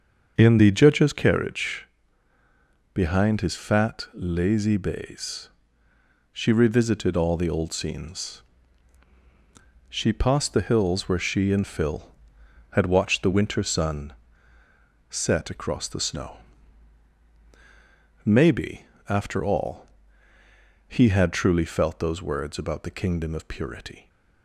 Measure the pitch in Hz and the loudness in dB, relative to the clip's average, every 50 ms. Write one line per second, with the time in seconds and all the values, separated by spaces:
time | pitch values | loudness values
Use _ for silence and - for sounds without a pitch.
0 | _ _ _ _ _ _ _ - 113 117 117 107 107 104 98 - 147 151 143 - | _ _ _ _ _ _ _ 6 8 8 10 8 8 8 8 8 8 8 8 6
1 | 156 139 - - - 107 85 87 - - - - - - - - - _ _ _ | 0 0 0 0 2 2 2 2 -2 -4 -6 -8 -8 -8 -8 -12 -16 _ _ _
2 | _ _ _ _ _ _ _ _ _ _ _ _ _ _ _ _ _ _ _ 104 | _ _ _ _ _ _ _ _ _ _ _ _ _ _ _ _ _ _ _ -2
3 | 92 80 87 95 101 107 107 104 - 85 - - - - 107 104 107 113 - - | -2 0 2 2 2 2 0 0 -2 -4 -4 -6 -2 0 2 2 2 0 -4 -12
4 | - - - - - 87 85 85 87 98 110 110 101 107 107 98 98 90 - - | -18 -16 -12 -8 -6 -4 -2 0 2 2 2 2 2 0 0 0 -2 -4 -6 -6
5 | - - - - - - - - - - _ _ _ _ _ _ _ _ _ _ | -10 -14 -14 -14 -12 -12 -12 -14 -16 -20 _ _ _ _ _ _ _ _ _ _
6 | _ _ _ _ _ _ _ - - 120 110 113 120 113 107 123 117 113 107 - | _ _ _ _ _ _ _ -4 0 2 4 4 4 4 4 2 2 2 -2 -2
7 | - 92 87 90 82 85 85 82 90 82 78 80 80 80 - - - 80 - 73 | -2 -2 0 0 0 0 0 -2 -2 -2 -2 -4 -4 -6 -6 -8 -8 -8 -8 -8
8 | 73 78 90 - - - - - _ _ _ _ _ _ _ _ _ _ _ _ | -12 -14 -12 -14 -14 -14 -14 -20 _ _ _ _ _ _ _ _ _ _ _ _
9 | _ _ _ _ _ _ _ _ _ _ _ - _ _ _ - _ _ - - | _ _ _ _ _ _ _ _ _ _ _ -20 _ _ _ -20 _ _ -10 -2
10 | - 113 107 - - 127 135 147 - - - 117 98 - 120 110 101 87 90 101 | -2 -2 0 0 0 0 0 0 -2 0 -2 -2 0 2 0 2 2 2 0 -2
11 | - - 92 85 - - - 101 95 98 98 98 98 - - - 80 73 73 - | -2 -4 -4 -2 -2 -2 -2 0 0 2 0 0 -2 -4 -4 -4 -4 -4 -4 -8
12 | - - _ _ - - _ - - - _ - - _ - 101 92 90 90 92 | -12 -18 _ _ -20 -20 _ -20 -20 -20 _ -20 -20 _ -2 0 0 4 2 2
13 | 92 - - - - 98 90 101 104 - - 113 101 - - - 82 78 76 73 | 2 2 -4 -2 -2 0 2 2 0 0 -2 -6 -4 -4 -4 -2 -2 -4 -4 -8
14 | 73 76 - - _ _ _ _ _ _ _ - _ _ _ _ _ _ _ _ | -12 -14 -18 -20 _ _ _ _ _ _ _ -20 _ _ _ _ _ _ _ _
15 | _ _ - - - - 98 80 - - - - - - 76 - - - - - | _ _ -10 -6 -2 -2 -2 -2 -2 -8 -14 -10 -6 -8 -6 -6 -8 -10 -8 -6
16 | - - - 73 - - - - - - _ _ - - _ - - - _ _ | -6 -6 -6 -10 -12 -12 -16 -20 -20 -20 _ _ -20 -20 _ -20 -20 -20 _ _
17 | _ _ _ _ _ _ _ _ _ _ - _ - - - - _ _ _ _ | _ _ _ _ _ _ _ _ _ _ -20 _ -20 -20 -20 -20 _ _ _ _
18 | _ _ _ _ _ 110 104 120 156 175 123 - - - - - - _ _ _ | _ _ _ _ _ 2 4 6 6 4 4 2 -4 -8 -12 -16 -20 _ _ _
19 | _ - 101 101 - - - 98 - 101 - - - - - - - _ - _ | _ -4 -4 -4 -4 -4 -6 -6 -2 -2 -2 -2 -4 -8 -12 -14 -20 _ -20 _
20 | _ _ _ _ _ _ _ _ _ _ _ _ _ _ _ _ _ _ - - | _ _ _ _ _ _ _ _ _ _ _ _ _ _ _ _ _ _ 2 4
21 | 127 113 95 101 92 85 - - - 101 85 85 82 - - - 82 78 - - | 4 4 4 2 0 0 0 0 0 2 2 2 0 -2 -2 -2 -2 -2 -2 -4
22 | 82 82 82 87 85 76 73 71 69 73 - - 78 76 78 73 - 87 - - | -6 -6 -4 -6 -6 -6 -6 -6 -6 -8 -10 -10 -8 -8 -8 -8 -10 -14 -10 -6
23 | - 92 87 82 80 80 80 78 - _ - - 80 62 60 - - - - - | -4 -2 -2 -2 -4 -6 -8 -8 -10 _ -10 -10 -10 -10 -10 -14 -16 -18 -20 -20
24 | _ _ _ _ _ _ _ _ | _ _ _ _ _ _ _ _